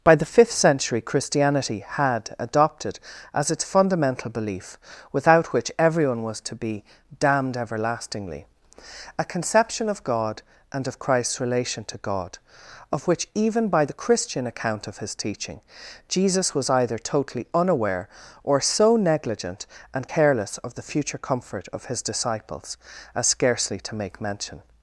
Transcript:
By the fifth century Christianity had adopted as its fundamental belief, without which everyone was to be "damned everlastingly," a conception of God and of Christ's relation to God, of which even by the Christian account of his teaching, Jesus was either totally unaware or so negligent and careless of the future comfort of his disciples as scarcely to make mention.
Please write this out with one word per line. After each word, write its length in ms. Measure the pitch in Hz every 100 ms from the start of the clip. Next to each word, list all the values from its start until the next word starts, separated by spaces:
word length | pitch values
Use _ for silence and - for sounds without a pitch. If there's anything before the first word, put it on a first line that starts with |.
By 120 | -
the 100 | 156
fifth 280 | 160 - 233
century 460 | - 175 135 - 117
Christianity 840 | - 143 - 147 143 143 - 107 -
had 480 | - 135 120 - -
adopted 600 | 117 147 156 - 107 - - - -
as 160 | - 147
its 120 | 156
fundamental 680 | - 190 190 180 139 123 117
belief, 480 | 117 107 92 - - - - -
without 420 | 143 165 165 165
which 180 | 127 - -
everyone 460 | 165 165 143 117
was 180 | 113 107
to 140 | -
be 280 | 117 113 107 _ - _ -
"damned 360 | 147 139 131
everlastingly," 920 | 120 113 110 113 117 - 107 95 71 - _ _ - - - - -
a 60 |
conception 640 | 160 180 160 220 226 - 220
of 140 | 196
God 380 | - 117 110 107 _ _ _
and 140 | 139 127
of 100 | -
Christ's 420 | - 127 117 -
relation 440 | 123 123 123 -
to 160 | 107 110
God, 400 | - 98 90 - _ - - - -
of 140 | 151
which 220 | - 165 -
even 320 | 208 220 220 220
by 180 | 170
the 160 | 147 -
Christian 460 | - 233 - 147 120
account 400 | - 117 107 107
of 100 | -
his 160 | 107
teaching, 480 | - 110 101 - 80 _ - - - _
Jesus 480 | 180 190 185 185
was 120 | 147 127
either 300 | 131 120 113
totally 480 | - 147 135 123 -
unaware 560 | 170 185 156 104 90 101 - - -
or 160 | - 139
so 360 | - - 220
negligent 720 | 233 180 151 131 104 90 95 - - -
and 160 | 131 127
careless 520 | - 151 127 98 -
of 160 | -
the 140 | - -
future 300 | 151 139 139
comfort 480 | - 127 - 104 -
of 140 | - -
his 160 | 120
disciples 760 | - 107 123 110 - 76 - - - - - -
as 100 | -
scarcely 540 | - 131 117 - 98
to 160 | - 107
make 240 | 95 -
mention. 420 | 107 101 - 73 _ _